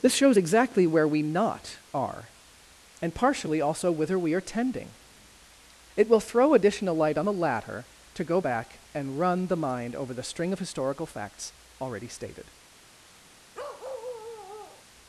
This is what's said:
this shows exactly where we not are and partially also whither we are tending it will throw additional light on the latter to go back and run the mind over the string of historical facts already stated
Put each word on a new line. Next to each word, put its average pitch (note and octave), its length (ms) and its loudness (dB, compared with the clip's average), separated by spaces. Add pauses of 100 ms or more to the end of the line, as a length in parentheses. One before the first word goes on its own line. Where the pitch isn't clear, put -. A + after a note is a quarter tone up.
this C4 140 4
shows C4+ 240 6
exactly F#3+ 500 4
where D#3+ 200 4
we D3+ 140 2
not D#3+ 580 -2 (140)
are A#2 380 -6 (680)
and E3+ 120 -4
partially E3 460 0
also D#3 320 0
whither D#3+ 260 0
we E3+ 160 0
are F#3 80 0
tending - 540 -6 (1000)
it G#3+ 100 6
will A3 140 6
throw C4 320 4
additional G3+ 420 2
light D3+ 220 2
on D#3 100 0
the G#3 80 0
latter A#2+ 540 -2 (260)
to F3+ 100 -8
go E3 160 0
back A#2+ 440 -4 (120)
and C#3 240 -6
run F3+ 300 0
the F3+ 100 0
mind B2+ 380 -4
over C3+ 180 -6
the B2 100 -8
string F3 280 -6
of F#3+ 80 -4
historical D3+ 460 -6
facts - 480 -12 (260)
already A#2+ 300 -8
stated - 420 -14 (2500)